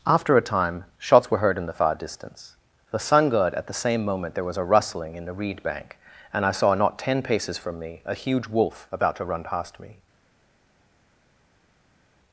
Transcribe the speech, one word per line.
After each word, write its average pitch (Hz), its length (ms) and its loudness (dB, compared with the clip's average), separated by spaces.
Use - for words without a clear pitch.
After 151 280 4
a 117 60 8
time 90 440 -2
shots - 320 6
were 110 80 2
heard 95 220 0
in 87 80 -6
the 82 60 -8
far 78 200 0
distance; - 600 -12
the 110 80 -6
sun 151 320 4
god 98 240 2
at - 140 -6
the 101 60 -10
same 117 300 -2
moment 95 300 -4
there 95 100 -4
was 90 140 -4
a 95 60 -2
rustling 87 500 2
in 85 120 -12
the 90 80 -10
reed 98 280 -6
bank, 73 340 -8
and 104 100 0
I 98 80 2
saw 101 220 2
not 98 240 0
ten 135 240 -2
paces - 380 -4
from 85 180 -8
me 82 300 -12
a 101 80 -4
huge 127 320 -4
wolf 107 440 -2
about 87 260 0
to 92 80 -6
run 85 180 -6
past - 360 -8
me. 95 220 -20